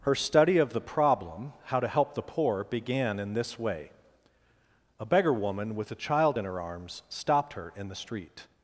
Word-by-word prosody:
Her 140 -1 +3
study 155 +6 +5
of 145 -8 +3
the 115 - -2
problem, 135 - 0
how 130 - 0
to 120 - -1
help 145 +2 +1
the 115 - -4
poor, 150 -11 -1
began 120 -2 -2
in 100 0 -6
this 120 +1 -4
way. 105 -9 -5 1.1
A - - -8
beggar - - +5
woman 105 +1 -3
with 105 0 -6
a - - -7
child 150 +2 +2
in 105 - -3
her 90 -1 -6
arms 85 0 -10
stopped 145 -1 +1
her - - -12
in 100 -1 -10
the 95 - -12
street. 95 -2 -10
115 Hz, 195 wpm, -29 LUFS, 100-145 Hz, 1.1 s, study